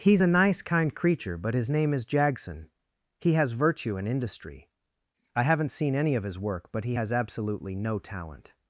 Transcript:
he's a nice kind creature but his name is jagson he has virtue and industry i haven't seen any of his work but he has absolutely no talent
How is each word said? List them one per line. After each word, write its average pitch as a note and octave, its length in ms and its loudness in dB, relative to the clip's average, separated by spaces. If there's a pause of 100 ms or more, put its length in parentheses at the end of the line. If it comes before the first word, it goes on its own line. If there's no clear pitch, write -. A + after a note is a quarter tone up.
he's G3 220 6
a F3+ 80 6
nice F3+ 340 4
kind E3 320 0
creature C#3+ 420 0
but G#2+ 180 -2
his A#2+ 140 0
name D3+ 240 2
is B2+ 120 -2
jagson C3 640 0 (500)
he E3+ 140 2
has D#3 180 2
virtue A#2+ 460 0
and G2 100 -4
industry A2 640 -6 (680)
i A#2+ 80 2
haven't D3+ 300 0
seen C#3 240 0
any D3 180 2
of G#2 80 0
his F#2 160 -6
work F#2+ 320 -6
but A2 140 -6
he B2 100 -4
has A#2 220 -2
absolutely G#2+ 640 -4
no G#2+ 220 -2
talent E2 580 -12 (140)